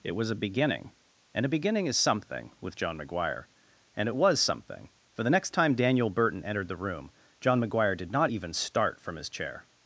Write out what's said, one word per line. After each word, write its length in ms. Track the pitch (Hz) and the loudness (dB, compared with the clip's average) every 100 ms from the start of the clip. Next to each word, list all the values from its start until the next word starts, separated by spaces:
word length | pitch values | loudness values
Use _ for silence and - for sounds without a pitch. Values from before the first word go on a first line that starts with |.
It 100 | - | -4
was 180 | 90 113 | -2 -2
a 40 | |
beginning, 580 | 107 104 104 151 78 - _ _ _ _ | -2 -2 0 0 0 -8 _ _ _ _
and 140 | - | -2
a 40 | 135 | 0
beginning 360 | 156 180 220 | 0 0 0
is 100 | 170 | 0
something 560 | 117 147 107 - 64 58 - | 2 2 2 -2 -10 -10 -10
with 160 | 95 | -10
John 220 | - 87 80 | -4 -4 -4
McGuire." 480 | 73 85 82 58 - _ _ _ _ | -6 -2 -2 -4 -10 _ _ _ _
And 140 | - 107 | -2 -2
it 60 | |
was 240 | 123 190 147 | 2 2 4
something; 500 | - 64 - - - _ _ | 0 -2 -6 -14 -14 _ _
for 80 | - | -2
the 80 | 117 | 2
next 220 | 185 - | 2 2
time 240 | - 160 | 2 2
Daniel 340 | 120 123 127 113 | 4 4 4 4
Burton 340 | 95 113 90 | 4 2 0
entered 280 | 101 104 90 | -4 -4 -4
the 80 | 87 | -4
room, 340 | 98 82 67 _ _ _ | -4 -4 -10 _ _ _
John 200 | 127 127 | 2 2
McGuire 360 | 117 113 104 92 | 2 2 2 0
did 120 | 90 | -2
not 200 | 135 156 | 0 0
even 260 | 98 87 | -2 -4
start 480 | - - 117 104 - | -6 -2 0 0 -2
from 140 | - | -10
his 160 | 80 73 | -10 -10
chair. 340 | - 76 64 - _ | -8 -8 -8 -18 _